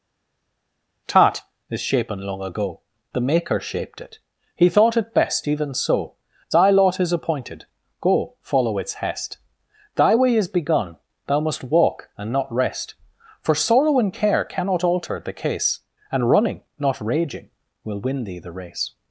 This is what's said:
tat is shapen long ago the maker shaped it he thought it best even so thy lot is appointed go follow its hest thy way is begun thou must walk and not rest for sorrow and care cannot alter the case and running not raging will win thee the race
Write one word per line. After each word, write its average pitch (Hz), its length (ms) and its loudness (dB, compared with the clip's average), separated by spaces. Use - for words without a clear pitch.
tat 165 360 4
is 117 140 -4
shapen 107 400 -2
long 95 180 -6
ago 95 400 -4
the 127 80 -2
maker 131 400 0
shaped - 400 -8
it - 200 -16
he 175 140 4
thought 220 260 4
it 226 160 -2
best - 340 0
even 147 280 -2
so 104 400 -2
thy 185 200 4
lot 190 280 4
is 175 140 0
appointed 143 540 -6
go 170 400 0
follow 120 380 0
its 92 160 -6
hest - 420 -6
thy 165 180 4
way 247 200 2
is 214 140 2
begun 135 480 -2
thou 143 140 0
must 151 220 -4
walk 143 540 2
and 104 160 -6
not 131 180 -2
rest 120 440 -4
for 156 120 2
sorrow 277 440 2
and 208 160 0
care 156 320 0
cannot 185 400 -2
alter 175 340 -2
the 98 140 -8
case - 480 -4
and 123 180 0
running 151 320 2
not 139 220 -2
raging 120 500 -4
will 107 140 -6
win 131 240 -4
thee 92 160 -8
the 87 140 -12
race 90 400 -8